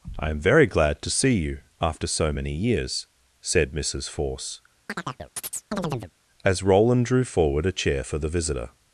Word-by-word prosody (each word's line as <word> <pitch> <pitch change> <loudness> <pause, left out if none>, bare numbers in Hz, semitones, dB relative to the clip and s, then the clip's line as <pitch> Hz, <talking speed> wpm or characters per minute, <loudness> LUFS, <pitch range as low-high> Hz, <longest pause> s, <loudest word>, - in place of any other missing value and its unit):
"I 75 +2 -3
am 75 - -5
very - - +7
glad 75 -2 +1
to - - -2
see 130 -2 +4
you 75 -8 -3 0.2
after - - -2
so 75 -2 +1
many 70 0 -5
years," 100 - -1 0.3
said - - +2
Missus - - -3
Force, 65 -2 -6 1.8
as 95 -1 +2
Roland 110 +6 +5
drew 130 0 +3
forward 75 - +1
a 95 - +2
chair 95 - -1
for 80 - -5
the 80 +2 -3
visitor. 80 -2 -3
80 Hz, 155 wpm, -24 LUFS, 75-105 Hz, 1.8 s, very